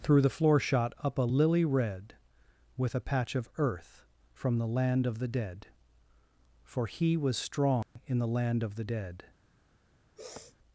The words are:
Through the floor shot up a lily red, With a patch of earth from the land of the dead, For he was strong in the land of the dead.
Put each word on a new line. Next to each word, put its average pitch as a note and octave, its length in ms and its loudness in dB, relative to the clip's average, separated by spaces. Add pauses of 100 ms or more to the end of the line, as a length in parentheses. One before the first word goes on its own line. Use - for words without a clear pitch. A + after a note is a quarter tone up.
Through D3 200 6
the C3+ 100 4
floor D3+ 280 4
shot A#2+ 340 0 (100)
up C#3 160 -2
a B2 140 0
lily D#3+ 340 4
red, A2 500 -2 (640)
With B2+ 180 0
a B2+ 60 -2
patch C3 340 -2
of B2 220 -2
earth A#2 480 -4 (260)
from A#2+ 260 -2
the A#2 100 0
land B2+ 380 0
of A2+ 140 -4
the B2 80 -4
dead, G#2 400 -6 (960)
For A#2+ 240 -4
he E3 300 0
was C#3 200 0
strong C3+ 680 -2
in B2 140 0
the A#2+ 80 0
land A#2 360 0
of G#2 120 -6
the A2 100 -6
dead. G2+ 400 -8 (1500)